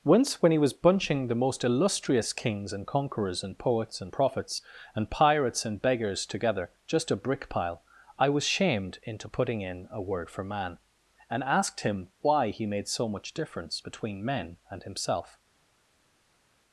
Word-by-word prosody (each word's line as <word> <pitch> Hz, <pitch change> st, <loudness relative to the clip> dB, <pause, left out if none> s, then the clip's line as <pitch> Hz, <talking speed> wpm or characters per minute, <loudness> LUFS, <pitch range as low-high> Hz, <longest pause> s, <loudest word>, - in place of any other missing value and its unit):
Once 215 Hz, -, +6 dB
when 175 Hz, -, +8 dB
he 160 Hz, -, +5 dB
was 145 Hz, -4 st, +4 dB
bunching 170 Hz, -7 st, +4 dB
the 120 Hz, -, 0 dB
most 130 Hz, +2 st, +1 dB
illustrious 130 Hz, -, +3 dB
kings 100 Hz, -4 st, -3 dB
and 100 Hz, 0 st, -8 dB
conquerors 110 Hz, -11 st, -1 dB
and 95 Hz, -1 st, -8 dB
poets 115 Hz, -5 st, -1 dB
and 95 Hz, -2 st, -10 dB
prophets -, -, 0 dB, 0.3 s
and 110 Hz, 0 st, -2 dB
pirates 150 Hz, -7 st, +4 dB
and 105 Hz, -4 st, -5 dB
beggars 115 Hz, -8 st, +1 dB
together -, -, -1 dB
just 160 Hz, 0 st, 0 dB
a -, -, +3 dB
brick 135 Hz, +2 st, -4 dB
pile 85 Hz, 0 st, -3 dB, 0.4 s
I 135 Hz, +2 st, +5 dB
was 145 Hz, -1 st, +2 dB
shamed 105 Hz, -, +2 dB
into 110 Hz, -3 st, -10 dB
putting 120 Hz, +1 st, -1 dB
in 90 Hz, -1 st, -8 dB
a -, -, -8 dB
word -, -, -4 dB
for 105 Hz, -, -7 dB
man, 95 Hz, -3 st, -6 dB, 0.5 s
and -, -, -2 dB
asked -, -, +2 dB
him 95 Hz, -3 st, -3 dB
why 150 Hz, -7 st, +4 dB
he 110 Hz, +4 st, -5 dB
made 100 Hz, -1 st, -3 dB
so 115 Hz, +3 st, 0 dB
much 95 Hz, -3 st, -7 dB
difference -, -, -5 dB
between 100 Hz, -4 st, -8 dB
men 105 Hz, -9 st, -4 dB
and -, -, -11 dB
himself. -, -, -4 dB
115 Hz, 170 wpm, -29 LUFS, 100-140 Hz, 0.5 s, when